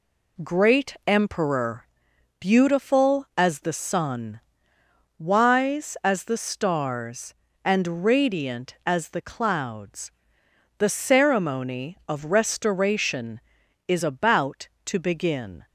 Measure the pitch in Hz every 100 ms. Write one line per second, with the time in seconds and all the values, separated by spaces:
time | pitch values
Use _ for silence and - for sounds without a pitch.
0 | _ _ _ - 151 175 214 269 - -
1 | - 208 208 - 151 135 117 113 _ _
2 | _ _ _ _ 180 233 269 277 - 269
3 | 269 277 - - 180 147 165 147 - 185
4 | 151 120 110 110 _ _ _ _ _ _
5 | _ _ 160 208 240 254 269 294 - -
6 | 196 190 - 226 - - 202 165 135 123
7 | 117 120 - _ _ _ 190 190 170 170
8 | 202 262 277 185 135 120 127 - - 180
9 | - 175 - - 226 170 127 110 104 -
10 | - _ _ _ _ _ _ _ 208 -
11 | - 262 294 240 165 131 127 127 131 -
12 | - 147 151 202 214 - 220 185 196 208
13 | - 139 117 110 _ _ _ _ - 180
14 | 165 131 220 202 139 - - _ - 196
15 | 180 165 175 143 104 85 -